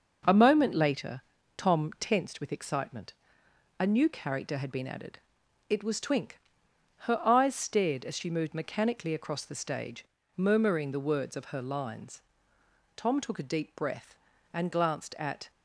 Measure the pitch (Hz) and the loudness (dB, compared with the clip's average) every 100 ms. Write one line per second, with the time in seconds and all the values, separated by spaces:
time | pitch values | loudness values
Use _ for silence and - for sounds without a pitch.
0 | _ _ - 202 240 302 285 160 151 139 | _ _ 4 8 10 8 4 4 2 2
1 | - 123 _ _ _ - 190 165 151 - | -6 -10 _ _ _ -2 2 2 0 -6
2 | - 208 165 - 143 - - 143 131 117 | -2 0 -2 -10 -8 -8 -4 -4 -4 -10
3 | 85 _ _ _ _ _ _ _ 190 220 | -14 _ _ _ _ _ _ _ 0 2
4 | 320 - 147 135 - 143 135 131 131 - | 2 0 -4 -4 -4 -6 -4 -6 -8 -10
5 | - - _ _ _ _ _ 214 208 214 | -12 -16 _ _ _ _ _ -2 -2 -6
6 | - 269 143 - _ _ _ _ _ _ | 0 -2 -2 -16 _ _ _ _ _ _
7 | - 233 220 247 277 - - 214 180 135 | -2 0 4 4 4 -2 -2 2 2 0
8 | 127 - 175 165 156 160 160 - 220 233 | -6 -6 -2 -2 -2 -4 -6 0 0 0
9 | 165 156 - 143 - - - 127 120 120 | -4 -4 -4 -8 -6 -10 -6 -4 -6 -10
10 | - _ _ - 196 220 220 165 143 139 | -18 _ _ 0 4 4 4 2 0 -2
11 | 139 147 127 139 - 139 127 143 127 110 | 0 0 -2 -8 -8 -6 -4 -4 -4 -8
12 | 113 - _ _ _ _ _ _ _ - | -12 -18 _ _ _ _ _ _ _ -4
13 | 226 277 - 185 135 160 151 - 156 - | -2 0 -2 -6 -2 -4 -4 -4 -4 -4
14 | - _ _ _ _ 170 175 170 170 151 | -12 _ _ _ _ -6 -2 2 2 0
15 | - - 151 - - _ | -8 -8 -6 -6 -14 _